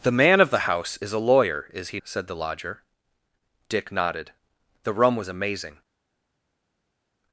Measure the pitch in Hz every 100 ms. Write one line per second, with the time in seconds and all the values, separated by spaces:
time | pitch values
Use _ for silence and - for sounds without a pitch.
0 | 131 120 151 196 160 107 95 87 85 -
1 | 104 107 113 135 101 73 - 92 90 101
2 | - 101 92 87 80 80 87 - _ _
3 | _ _ _ _ _ _ _ 107 - 98
4 | 87 82 76 _ _ _ _ _ - 104
5 | 123 120 95 92 101 98 82 76 _ _
6 | _ _ _ _ _ _ _ _ _ _
7 | _ _ _